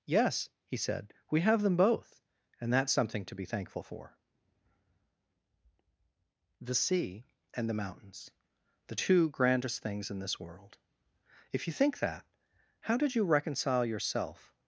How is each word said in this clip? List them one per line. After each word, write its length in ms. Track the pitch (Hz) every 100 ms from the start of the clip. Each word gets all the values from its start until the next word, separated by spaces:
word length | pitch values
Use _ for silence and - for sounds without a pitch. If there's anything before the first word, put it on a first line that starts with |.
"Yes," 440 | - 170 254 - - _
he 120 | _ 123
said; 360 | - 95 104 - _
"we 120 | 156
have 200 | 185 220
them 160 | 208 175
both, 440 | 202 - - _ _ _ _ _
and 120 | 117
that's 200 | 123 139
something 300 | - 113 107
to 100 | 95
be 100 | 95
thankful 380 | 98 107 95 90
for. 340 | - 87 82 _ _ _ _ _ _ _ _ _ _ _ _ _ _ _ _ _ _ _ _ _ _ _ _ _
The 160 | 120
sea 480 | 127 - 185 113 98 - _ _
and 160 | - 113
the 60 |
mountains: 560 | 107 98 - 101 - - _ _ _ _ _ -
the 80 |
two 360 | 113 - 185 160
grandest 520 | 143 127 127 123 -
things 280 | 107 104 101
in 100 | 98
this 180 | 95 -
world." 400 | 85 87 101 - _ _ _ _ _ - _
"If 160 | 131 -
you 60 |
think 260 | - 285 -
that, 260 | 90 80 _ _ _ _ _ _
how 160 | - 247
did 180 | 285
you 100 | 247
reconcile 600 | 185 147 151 143 139 127
yourself 680 | 120 107 - 120 82 85 - _